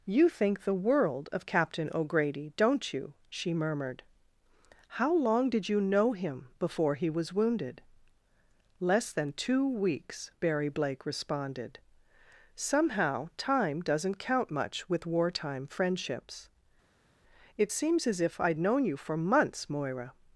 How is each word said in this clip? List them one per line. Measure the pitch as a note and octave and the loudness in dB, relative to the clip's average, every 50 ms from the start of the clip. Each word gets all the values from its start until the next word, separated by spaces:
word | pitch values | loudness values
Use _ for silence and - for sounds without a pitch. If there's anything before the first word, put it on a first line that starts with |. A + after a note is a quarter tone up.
| _ | _
"You | - F#3+ C4 E4 E4+ | 0 4 6 6 4
think | - - G#3 G3+ G3+ - - | 4 2 2 2 2 0 0
the | G3+ G3 | -2 -2
world | F#3 F#3 A3+ C#4 D4 A#3+ D#3+ A#2+ C3+ D3+ - | 0 2 2 4 4 4 2 0 -4 -6 -6
of | - F3 - | -6 -8 -6
Captain | - - F3 D#3+ - - - D#3 D3 - | 2 2 2 2 2 0 -4 -4 -2 -2
O'Grady, | E3 D#3+ D3+ E3+ D#3+ D3 D3 C#3 C#3 D3 D3+ - | -2 -2 2 2 2 2 2 -2 -6 -10 -10 0
don't | - G#3 A#3 C#4+ C4+ - - | 2 4 4 4 0 -2 -4
you?" | - C3 C#3 D3 - _ _ _ | -6 -6 -6 -8 -16 _ _ _
she | - - - F#3 E3 | -12 -6 -4 -2 0
murmured. | E3 D#3 D#3 D#3 C#3+ C#3 C3 B2 - - - _ _ _ _ _ _ _ _ _ _ _ _ - - - _ - | 0 0 0 -2 -2 -4 -6 -8 -10 -16 -20 _ _ _ _ _ _ _ _ _ _ _ _ -20 -20 -20 _ -2
"How | - A#3 D4 F4 | 0 2 2 4
long | E4+ C4+ A3+ A3 A#3+ C4 | 4 4 4 4 4 2
did | C4 A3+ A3+ F3+ - | 2 0 0 0 0
you | G#3 G#3 | 0 2
know | G3 F#3+ G3 G3+ G#3+ B3 A#3+ | 2 4 4 4 4 4 2
him | F3+ F#3+ D#3+ C3+ B2+ C3 - _ _ | 0 -4 -4 -4 -6 -12 -16 _ _
before | F3+ E3 - - D#3+ C#3+ C#3+ | -4 -2 0 2 2 2 2
he | B2 F3+ D#3+ | 0 -2 -2
was | D3+ E3+ E3 - F3+ | 0 -2 -4 -2 0
wounded?" | G3+ A3 A#3 A#3+ G3+ C#3+ B2+ - - - - - - - - _ _ _ _ _ _ _ _ _ _ _ _ _ _ | 0 0 2 0 -2 -4 -6 -10 -12 -20 -20 -20 -20 -20 -20 _ _ _ _ _ _ _ _ _ _ _ _ _ _
"Less | F#3 F3+ F#3+ A3+ A#3+ - | 2 2 2 2 2 0
than | - D#3+ D3+ C#3+ C#3+ | -4 -2 -4 -2 -4
two | - - - B3+ C4 C4+ C#4 | -6 -2 0 2 2 2 0
weeks," | B3+ G#3+ G3 F#3+ C#3+ - - - - - - - _ _ | 0 0 0 0 0 -2 -6 -14 -14 -14 -14 -14 _ _
Barry | - E3 D#3 D3 D3 D3 | 0 0 0 2 0 -2
Blake | C#3+ D#3 D3 C#3 C3+ - - | 0 0 -2 -2 -2 -4 -6
responded. | D3+ C#3 - - - D#3 C#3+ C#3 C#3 C3 C3 A2+ - - - _ _ - _ _ _ _ - - - - - - _ _ | -8 -8 -8 -6 -4 -4 -4 -4 -6 -8 -8 -10 -10 -14 -20 _ _ -20 _ _ _ _ -20 -20 -20 -20 -20 -20 _ _
"Somehow | - - - - C#4+ E4 D#4 G#3+ G3+ F3 C#3+ C#3 A#2 D3 E3+ _ | -10 -4 0 2 2 2 2 2 0 0 0 0 -2 -6 -8 _
time | - - - C4+ C4+ G#3+ D#3 C#3 E3 | -8 -2 0 2 2 2 0 -2 -2
doesn't | F3 - D3 D#3 F3 F#3+ G3 | 0 0 0 0 0 -4 -4
count | - - - C4 B3+ A#3+ - | -4 -2 0 0 0 0 -2
much | D3+ C#3+ A2+ F2 - - - - | -2 -4 -4 -4 -6 -12 -4 -2
with | F3 E3 - | -2 -2 -2
wartime | E3+ E3 E3+ E3+ F3 F3+ - - D3 C#3 C3 C3+ | -2 0 0 0 0 -2 -4 -6 -6 -6 -6 -8
friendships. | C#3 - - F#3 F#3 F#3 F3+ - - C3 - _ - - - - - _ _ _ _ _ _ _ _ _ _ _ _ _ _ _ _ - - - - _ | -10 -2 0 0 0 0 -2 -4 -6 -6 -8 _ -14 -18 -18 -20 -20 _ _ _ _ _ _ _ _ _ _ _ _ _ _ _ _ -20 -20 -20 -18 _
It | - G#3 G3+ | 0 0 0
seems | - - D4 D#4 E4+ E4 - | 0 -2 0 2 2 2 2
as | B3 G3+ F3 | 0 0 0
if | E3+ E3 - | 0 -2 0
I'd | - - F3 E3 | 0 0 0 2
known | D3+ E3+ G3 A#3+ C#4+ C4+ | 2 2 2 2 2 2
you | G3 C#3 | 0 -2
for | C#3 - - D#3 | -4 -4 -4 -2
months, | D#3+ D#3+ F#3 B3 D4+ A3+ - - - - - | -2 2 4 4 4 4 2 -2 -10 -8 -6
Moira." | D3 D3 C#3+ C3+ C3 B2+ B2 B2+ - _ - - _ | -4 -4 -4 -4 -6 -6 -8 -12 -16 _ -20 -20 _